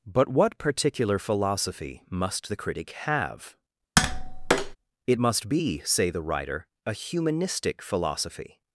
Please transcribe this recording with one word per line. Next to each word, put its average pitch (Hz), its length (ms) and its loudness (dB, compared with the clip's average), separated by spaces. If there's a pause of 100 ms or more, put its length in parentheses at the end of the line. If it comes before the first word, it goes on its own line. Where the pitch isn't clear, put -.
But 110 220 4
what 147 300 4
particular 127 600 2
philosophy 98 880 -2
must 92 420 -2
the 104 80 -4
critic 80 340 -6
have? 113 640 -6 (1500)
It 123 120 4
must 117 320 2
be, 139 360 0
say 92 260 2
the 85 100 -4
writer," 73 460 -4 (180)
a 110 80 -2
humanistic 165 880 -2
philosophy. - 800 -4 (140)